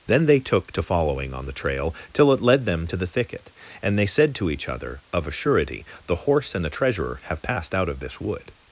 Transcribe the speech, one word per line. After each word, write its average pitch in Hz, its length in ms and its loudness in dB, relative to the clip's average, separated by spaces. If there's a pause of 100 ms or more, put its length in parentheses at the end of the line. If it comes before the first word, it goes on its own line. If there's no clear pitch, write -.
Then 147 180 4
they 147 140 6
took - 320 0
to 95 100 -2
following 71 540 0
on 65 120 -8
the 67 80 -8
trail 71 400 -4 (200)
till 143 180 6
it 131 100 4
led 123 240 4
them 85 220 -2
to 90 100 -6
the 90 120 -4
thicket - 440 -6 (300)
and 101 160 0
they 101 80 4
said 147 300 4
to 90 140 -2
each 69 200 -4
other, 64 420 -8
"Of 80 160 -2
a 71 40 -6
surety, 73 540 0 (200)
the - 100 0 (120)
horse 143 280 2
and 87 80 -2
the 80 60 -2
treasurer 80 540 -2
have - 180 -6
passed 101 320 -4
out 92 160 0
of 71 100 -6
this 65 220 -10
wood." 101 300 -8 (200)